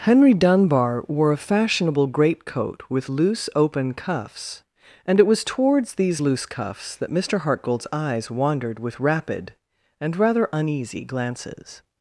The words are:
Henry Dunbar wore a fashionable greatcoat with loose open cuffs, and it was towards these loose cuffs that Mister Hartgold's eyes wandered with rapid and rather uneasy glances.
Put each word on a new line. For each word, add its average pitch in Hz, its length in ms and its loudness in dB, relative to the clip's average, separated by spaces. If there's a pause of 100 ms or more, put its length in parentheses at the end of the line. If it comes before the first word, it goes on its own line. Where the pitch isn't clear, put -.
Henry 262 280 8
Dunbar 160 720 4
wore 151 240 2
a 147 60 2
fashionable 170 680 0
greatcoat 139 840 -2
with 131 220 -4
loose 165 440 -2
open 147 400 0
cuffs, - 720 -8 (420)
and 190 140 4
it 202 80 8
was 220 160 2
towards 269 520 0
these 175 260 0
loose 139 260 0
cuffs - 500 -10
that - 140 -6
Mister 185 300 -2
Hartgold's 123 520 -2
eyes 143 380 -4
wandered 123 500 -2
with 117 200 -8
rapid 123 540 -2 (460)
and 160 160 -4
rather 226 380 2
uneasy 151 500 -4
glances. - 760 -8 (200)